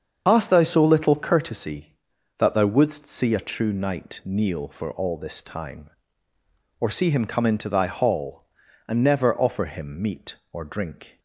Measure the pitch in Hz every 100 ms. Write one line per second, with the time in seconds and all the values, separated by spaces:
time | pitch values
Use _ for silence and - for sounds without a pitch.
0 | _ _ 180 226 - 180 160 165 156 156
1 | 156 147 - 165 151 110 - 73 - _
2 | _ _ _ _ 107 107 104 113 151 151
3 | - - 120 104 - - 110 98 98 87
4 | - - 92 98 104 82 71 - 78 -
5 | 92 80 78 - - 85 78 67 73 _
6 | _ _ _ _ _ _ _ _ 113 -
7 | 180 143 110 - 117 107 104 95 92 -
8 | 123 85 69 - _ _ _ _ - 117
9 | 135 139 123 - 123 - 82 - 71 73
10 | 104 87 - - _ 85 78 104 87 71
11 | - _